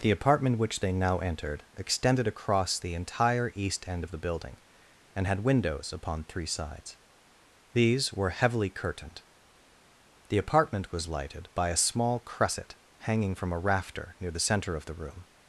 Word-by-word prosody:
The 110 - +5
apartment 135 +2 +4
which 110 -1 0
they 100 - 0
now 90 -1 +2
entered 80 -5 -5
extended 125 0 +3
across 100 -3 +1
the 85 -1 -5
entire 120 +7 +1
east 100 -2 -3
end 85 -3 -5
of 80 - -8
the 80 - -9
building, 85 0 -6 0.6
and 95 - -1
had 100 +3 -1
windows 130 -3 +2
upon 80 -2 -6
three 85 -1 -8
sides. - - -6 0.8
These 120 +2 +4
were 95 -3 0
heavily 115 0 +2
curtained. - - -8 1.1
The 105 - +1
apartment 105 - +3
was 85 -1 -4
lighted 70 -3 -8
by 90 -1 +1
a 85 - -2
small 120 +6 +4
cresset - - -2 0.2
hanging 110 -4 0
from 90 0 -4
a 85 - -2
rafter 95 +1 -2
near 90 -2 -6
the 85 - +2
center 100 -5 +1
of 75 - -7
the 80 - -10
room. 80 +3 -12
95 Hz, 165 wpm, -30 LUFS, 85-115 Hz, 1.1 s, The